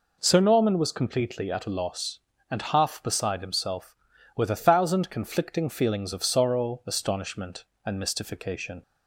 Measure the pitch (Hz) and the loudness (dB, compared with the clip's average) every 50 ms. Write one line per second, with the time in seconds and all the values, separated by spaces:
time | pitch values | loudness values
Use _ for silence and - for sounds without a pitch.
0 | _ _ _ _ - - - 180 190 208 220 226 220 214 190 175 156 - - - | _ _ _ _ 2 4 6 6 8 8 6 6 6 4 4 2 0 -2 0 -2
1 | 131 110 - 127 120 113 - - 101 95 90 - - 110 95 92 90 - - - | -2 0 0 -2 -2 -2 -4 -6 -4 -4 -4 -4 -4 -4 -4 -4 -4 -4 -6 -6
2 | - - - _ _ _ _ _ _ _ 131 107 - - - 151 156 - - - | -8 -8 -10 _ _ _ _ _ _ _ -8 -8 -4 2 4 4 4 2 -2 -8
3 | - 113 - - 117 107 98 92 95 95 90 - - 98 92 92 - - _ _ | -6 -4 -2 0 0 -2 -2 -4 -6 -4 -4 -4 -2 -4 -6 -6 -8 -14 _ _
4 | _ _ _ _ - _ _ - 120 95 104 - - 170 165 180 185 156 180 190 | _ _ _ _ -20 _ _ -2 0 0 0 4 6 6 6 6 4 2 0 0
5 | 175 - - 120 101 - - - 165 - - 170 165 139 - - 131 113 107 101 | 0 -2 -4 -8 -6 -2 -2 -4 -4 -2 -4 -2 -2 -2 0 0 0 0 0 -2
6 | 98 92 95 92 - - - 135 127 123 123 123 120 120 120 123 _ - - - | -4 -6 -6 -4 -4 0 4 4 4 4 2 0 0 -2 -4 -8 _ -6 -6 -4
7 | - - 98 98 95 - - - 95 90 90 - - _ _ _ _ 110 101 95 | -2 -2 -2 -2 -4 -8 -8 -8 -10 -10 -10 -16 -20 _ _ _ _ -6 -4 -4
8 | 98 - - - 104 - 101 - - 98 90 - - - 87 87 - _ _ _ | -4 -4 -4 -6 -8 -8 -10 -8 -6 -8 -6 -6 -8 -10 -12 -14 -16 _ _ _
9 | _ | _